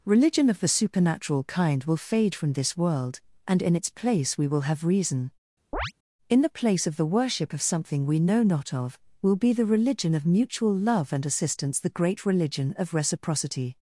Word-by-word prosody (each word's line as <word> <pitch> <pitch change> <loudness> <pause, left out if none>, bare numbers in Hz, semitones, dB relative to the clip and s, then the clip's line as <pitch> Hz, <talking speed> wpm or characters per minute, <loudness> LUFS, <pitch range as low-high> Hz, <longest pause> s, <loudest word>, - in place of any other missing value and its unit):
Religion 270 +7 +5
of 210 -5 -1
the 180 - +1
supernatural 170 -8 +1
kind 150 -4 -1
will 160 +2 0
fade 215 +4 0
from 150 -4 -2
this 135 +2 -1
world, 150 -8 -2 0.3
and 185 -1 +2
in 175 - +2
its 170 - 0
place 210 - -1
we 150 -2 0
will 145 0 0
have 155 +2 -3
reason. 160 -8 0 1.0
In 245 +3 +6
the 320 - +2
place 205 - 0
of 155 - -4
the 160 - +1
worship 210 - 0
of 145 - -6
something 155 -5 -1
we 155 +1 +2
know 205 +8 +3
not 160 -9 +1
of, 125 0 -5 0.2
will 195 0 +3
be 240 +5 +3
the 230 -2 0
religion 220 -7 +2
of 155 +1 -3
mutual 215 +3 +2
love 195 - 0
and 145 +1 -2
assistance 140 -1 -1
the 180 - -4
great 180 +4 -1
religion 160 -6 0
of 170 -3 -4
reciprocity. 150 -4 -2
170 Hz, 190 wpm, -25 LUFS, 145-205 Hz, 1.0 s, In